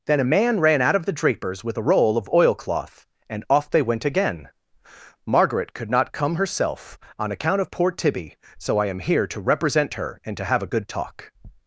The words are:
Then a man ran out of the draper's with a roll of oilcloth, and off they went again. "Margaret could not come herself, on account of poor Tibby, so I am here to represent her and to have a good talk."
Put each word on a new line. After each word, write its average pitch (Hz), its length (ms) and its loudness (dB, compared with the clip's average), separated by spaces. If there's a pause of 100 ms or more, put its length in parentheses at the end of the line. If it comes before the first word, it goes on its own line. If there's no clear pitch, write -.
Then 151 120 4
a 127 120 2
man 220 280 2
ran 156 220 4
out 139 140 2
of 180 100 -2
the 196 80 -2
draper's 104 500 -2
with 117 140 -4
a 110 60 -4
roll 120 340 4
of 107 160 -2
oilcloth, 101 720 0 (240)
and 104 220 -6
off 143 180 2
they 156 140 4
went 113 200 0
again. 139 460 -2 (760)
"Margaret 120 480 2
could 110 160 -6
not 123 200 0
come 156 260 -2
herself, 156 640 -4 (220)
on 104 140 -4
account 175 260 -2
of 190 100 -2
poor 175 220 0
Tibby, 104 460 -4 (200)
so 113 200 -2
I 104 80 2
am 95 140 -4
here 113 280 0
to 104 140 -8
represent 147 540 0
her - 280 -8
and 107 140 -8
to 98 80 -6
have 107 180 0
a 90 80 -8
good 110 180 -2
talk." - 440 -10 (340)